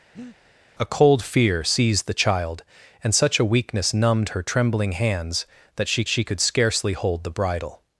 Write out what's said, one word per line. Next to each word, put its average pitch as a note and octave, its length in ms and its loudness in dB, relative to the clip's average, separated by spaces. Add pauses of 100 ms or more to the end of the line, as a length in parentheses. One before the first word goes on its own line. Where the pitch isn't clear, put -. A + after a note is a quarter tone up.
(800)
A A#2+ 60 -4
cold C#3+ 380 4
fear F#2+ 400 2
seized A2+ 420 0
the - 80 -6
child, F2 500 -2 (400)
and A2 100 0
such - 260 2
a A#2+ 60 4
weakness G#2+ 500 0
numbed A2+ 340 2
her F#2 140 -6
trembling A2 480 0
hands F2 560 -2 (280)
that G#2 120 -2
she - 200 -2
she - 160 -2
could G2+ 180 -4
scarcely A2 540 0
hold F2 300 -2
the F2 60 -6
bridle. F2 520 -4 (180)